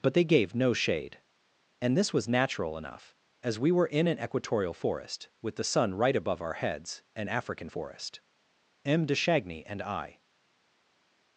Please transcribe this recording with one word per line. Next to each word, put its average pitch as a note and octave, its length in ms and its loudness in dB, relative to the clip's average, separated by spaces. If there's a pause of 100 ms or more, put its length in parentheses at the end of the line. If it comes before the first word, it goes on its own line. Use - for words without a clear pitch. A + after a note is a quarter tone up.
But C3+ 120 2
they F3 100 6
gave C#3+ 320 4
no B2 180 4
shade. D#2+ 460 -2 (640)
And B2 160 2
this G3+ 160 0
was A2+ 140 0
natural A#2 500 0
enough, C#2+ 380 -14 (280)
as A2+ 160 -2
we C#3+ 120 4
were F3 160 4
in D#3 200 2
an D#3+ 120 0
equatorial A2+ 540 -2
forest, - 560 -6 (120)
with A2 140 -6
the - 80 -4
sun A2+ 300 2
right B2 220 2
above F2+ 260 -2
our E2 120 -4
heads, E2 500 -6 (120)
an G#2 120 -6
African F#2+ 420 -6
forest. - 540 -10 (640)
M. D#3 200 2
de C#3 100 0
Chagny G2 520 0
and G2+ 160 -8
I F2+ 380 -6 (1160)